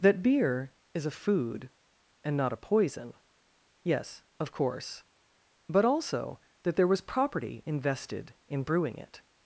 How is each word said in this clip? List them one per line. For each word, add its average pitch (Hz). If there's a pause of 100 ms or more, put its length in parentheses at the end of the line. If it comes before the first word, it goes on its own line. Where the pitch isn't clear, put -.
That 190
beer 151 (240)
is 151
a 151
food 131 (540)
and 147
not 135
a 117
poison? 139 (720)
Yes, - (160)
of 151
course; - (680)
but 190
also 139 (240)
that 170
there 180
was 190
property 123
invested 135 (140)
in 139
brewing 156
it. - (240)